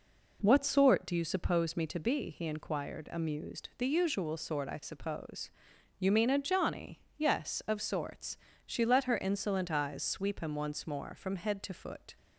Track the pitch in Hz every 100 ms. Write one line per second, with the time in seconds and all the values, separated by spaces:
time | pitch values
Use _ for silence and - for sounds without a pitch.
0 | _ - _ - 190 285 - - 277 202
1 | - 170 165 185 - 175 165 - 160 165
2 | 185 285 - - 165 151 - 147 143 143
3 | 151 165 160 147 170 - - - 254 311
4 | 349 208 160 160 - 147 139 160 - 147
5 | 160 151 - - - _ - - _ _
6 | 185 208 233 277 277 370 269 147 78 165
7 | - - 302 175 156 - - 214 - 185
8 | - - - - - - - - 233 254
9 | 254 240 190 196 208 190 185 151 143 156
10 | - - 202 202 160 147 151 151 - 147
11 | 127 - 190 190 214 202 - 180 - -
12 | - - _